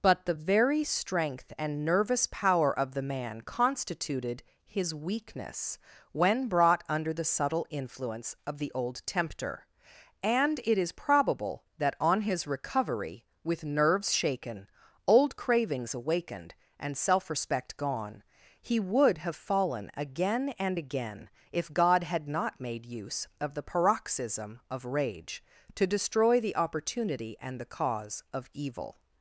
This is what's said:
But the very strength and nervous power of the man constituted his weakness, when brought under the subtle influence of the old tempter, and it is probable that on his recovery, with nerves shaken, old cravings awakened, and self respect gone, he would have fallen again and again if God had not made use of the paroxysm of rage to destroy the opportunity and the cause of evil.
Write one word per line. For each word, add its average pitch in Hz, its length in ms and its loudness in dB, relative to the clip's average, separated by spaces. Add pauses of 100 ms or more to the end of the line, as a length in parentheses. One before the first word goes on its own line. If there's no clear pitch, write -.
But 185 240 4
the 175 80 0
very 214 520 2
strength - 720 -4
and 147 260 -2
nervous 208 440 2
power 175 500 2
of 131 160 -2
the 135 80 0
man 127 400 -6
constituted 143 1000 -2 (200)
his 175 300 -4
weakness, 156 840 -8 (360)
when 214 340 2
brought 175 400 6
under 156 240 0
the 160 140 -2
subtle 156 440 0
influence 123 680 -6 (120)
of 147 120 -6
the 147 120 -2
old 127 340 -4
tempter, 151 640 -4 (560)
and 277 400 2
it 220 140 4
is 175 160 0
probable 170 720 0 (140)
that 143 200 0
on 180 220 4
his 196 260 -2
recovery, 123 800 -2 (180)
with 160 220 -2
nerves 151 480 2
shaken, 117 560 -2 (360)
old 254 300 8
cravings 170 580 0
awakened, 123 600 -4 (260)
and 143 160 -4
self - 340 0
respect - 460 -4
gone, 110 480 -4 (380)
he 233 180 0
would 202 380 4
have 160 180 -6
fallen 175 640 -2
again 185 600 -2
and 185 220 0
again 127 540 -6 (200)
if 165 220 -2
God 175 300 4
had 160 240 -2
not 165 340 -4
made 117 240 -6
use 117 420 -8 (140)
of 147 140 -4
the 147 80 -6
paroxysm 120 960 -2 (100)
of 127 160 -8
rage 123 580 -4 (300)
to 190 140 2
destroy 220 520 2
the 214 160 -2
opportunity 156 840 -2
and 127 200 -8
the 120 60 -8
cause 110 560 -4 (100)
of 131 220 -8
evil. 120 440 -8 (240)